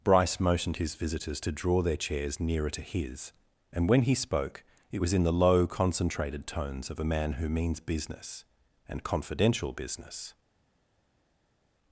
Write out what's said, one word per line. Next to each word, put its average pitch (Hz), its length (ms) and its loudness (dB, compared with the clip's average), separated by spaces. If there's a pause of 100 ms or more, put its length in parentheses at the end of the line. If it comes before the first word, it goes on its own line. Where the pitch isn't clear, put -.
Bryce 92 360 6
motioned 87 380 2
his 80 180 -4
visitors 78 460 -4
to 90 100 -2
draw 90 320 0
their 82 140 0
chairs 71 420 -4
nearer 80 320 0
to - 100 -8
his, 67 520 -8 (400)
and 85 160 0
when 127 140 6
he 123 120 4
spoke - 480 -2 (280)
it 98 120 -2
was 85 120 2
in 90 120 4
the 82 80 4
low, 90 340 6
concentrated 78 800 -2
tones 69 440 -8
of 78 100 -8
a 80 40 -2
man 78 280 0
who 78 160 -4
means 82 320 -2
business - 640 -8 (420)
and - 160 -8
confidential 80 720 0
business. - 600 -12 (1600)